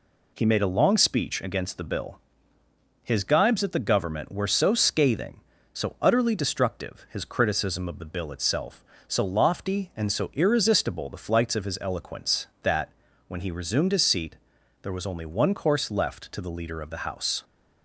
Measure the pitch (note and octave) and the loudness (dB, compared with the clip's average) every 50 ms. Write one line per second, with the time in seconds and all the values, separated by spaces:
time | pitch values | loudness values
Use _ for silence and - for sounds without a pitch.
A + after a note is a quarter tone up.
0 | _ _ _ _ _ _ _ - A#2 A2 A2 G#2 G2+ F#2 F#2 G2+ C3+ F3 A3 G3+ | _ _ _ _ _ _ _ 0 4 4 6 4 4 2 4 4 4 4 6 4
1 | - - - A#2+ E2+ - - - - F#2+ F#2 F#2+ F#2 F#2 - - E2+ C2+ F2+ D2 | 2 2 2 0 0 0 -4 -6 -6 -4 -2 -2 -2 -4 -6 -8 -4 -4 -4 -4
2 | G#1 G1+ - - _ _ _ _ _ _ _ _ _ _ _ _ _ _ _ _ | -4 -6 -12 -18 _ _ _ _ _ _ _ _ _ _ _ _ _ _ _ _
3 | _ - A#2+ G#2 F2+ - D3 D#3+ G3 A#3 A#3+ - G#3 F3+ - D#3 G#2 A2+ G#2+ G2 | _ 0 0 0 2 2 4 4 6 4 4 2 -2 -2 -2 -2 2 4 2 2
4 | F2 E2 D#2 D2+ - - - G2+ G2+ G2+ - - D#3 F#3 A#3+ - - - - D#3+ | 2 -2 -6 -6 -8 -6 -4 -2 -2 0 2 2 2 2 4 2 0 0 4 4
5 | D3 C3+ A2+ D2 A1+ G1+ - - _ _ _ _ _ _ _ - - G2+ - _ | 4 4 2 0 -4 -10 -12 -18 _ _ _ _ _ _ _ -6 -6 -6 -4 _
6 | - E3 A3 B3+ A#3+ A#3 A3 E3+ D3+ - - - B2+ A#2 - _ - - - - | 4 4 4 4 2 0 0 0 -2 -4 2 2 2 2 2 _ -12 -12 -12 -18
7 | - _ - G#2 - _ - - A#2+ G#2+ G2+ - - F#2+ F2 F2+ F2+ F2 D#2+ E2 | -20 _ -10 -10 -10 _ 0 2 2 2 2 0 -2 -2 -2 -2 -4 -6 -6 -8
8 | E2+ D#2 - F2 E2 D2+ C#2 - - - - D#2+ D2 C#2+ - - _ _ - - | -12 -8 -6 -6 -6 -6 -6 -4 -2 -2 -2 -2 -4 -8 -14 -18 _ _ -20 -20
9 | - _ - - G#2+ F#2+ F#2 G#2 B2 D#3+ F3 - - G3 G3 G3+ G3 - _ A2 | -12 _ -2 -2 0 2 2 4 4 4 2 0 -4 -4 -4 -4 -4 -6 _ -4
10 | G#2+ G2+ - - G2 - - - E3 G3+ A#3 A#3+ F#3 G#3+ G#3+ - - - E2+ D#2+ | -2 -2 -2 -2 -4 -4 0 0 2 4 4 4 4 4 2 2 2 -2 -4 -4
11 | C#2+ C#2 F#2+ F#2+ - - A2 A2+ A#2+ - - A2 F#2 G2+ F2+ - - G2 F#2 E2+ | -6 -8 -10 -10 -4 2 2 2 2 2 -2 -4 -2 -4 -6 -4 -4 -4 -4 -4
12 | - - - - - - - - - _ _ _ - F#2 E2+ D#2 D2+ _ _ _ | -6 -8 -14 -10 -4 -4 -4 -4 -4 _ _ _ 0 0 2 2 -2 _ _ _
13 | _ _ _ _ _ _ - F2+ F2 F#2+ E2+ F2 E2+ D#2+ F#2+ C3+ F3 F#3+ G3 F#3+ | _ _ _ _ _ _ -8 -4 -4 -4 -4 -4 -4 0 0 2 2 2 2 0
14 | - - - F#2 E2 D#2 - - _ _ _ _ _ _ _ _ - G2+ F#2 F#2 | 0 0 0 -2 -2 -6 -10 -18 _ _ _ _ _ _ _ _ -8 -6 -6 -4
15 | F2 G2 F2+ E2 E2 D#2 D#2+ G2 C3 F3+ G3+ - - D#3+ D3 C#3+ - - G#2+ G2+ | -4 -6 -6 -6 -8 -6 0 2 2 2 2 0 0 0 0 0 -2 -2 0 0
16 | F2 D2+ - - - - - - F2+ F2+ E2 F2 E2+ E2 E2 D#2+ D2+ D2+ D#2+ - | 0 -2 -4 -10 -16 -10 -10 -8 -6 -6 -6 -6 -6 -6 -8 -8 -8 -8 -10 -8
17 | - D#2 - - - - - - - _ _ _ _ _ _ _ | -8 -8 -8 -6 -6 -6 -6 -6 -8 _ _ _ _ _ _ _